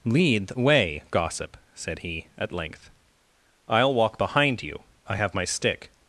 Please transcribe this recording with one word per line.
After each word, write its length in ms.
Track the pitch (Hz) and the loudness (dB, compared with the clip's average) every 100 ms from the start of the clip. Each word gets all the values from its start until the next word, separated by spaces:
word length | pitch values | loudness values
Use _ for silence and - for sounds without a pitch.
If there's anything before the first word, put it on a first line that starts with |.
"Lead 440 | 120 131 180 110 95 | 2 4 4 2 0
the 120 | - | 0
way, 440 | 127 147 90 73 - | 4 4 4 -4 -2
gossip," 460 | 95 82 - - - _ | -2 -2 -6 -12 -14 _
said 240 | - - 80 | -12 -10 -8
he, 260 | 87 80 - | -8 -10 -12
at 160 | - 107 | -10 -8
length. 380 | 90 78 - - _ _ _ _ _ _ _ - | -6 -10 -14 -20 _ _ _ _ _ _ _ 0
"I'll 260 | 113 135 | 2 2
walk 240 | 127 110 - | 2 0 0
behind 460 | 98 143 143 120 | 0 2 2 -2
you. 180 | 76 - - _ | -8 -14 -18 _
I 100 | - 98 | -8 -4
have 180 | 104 | -2
my 100 | 98 | -2
stick." 480 | 90 - 117 120 - _ | -4 -2 -2 -2 -12 _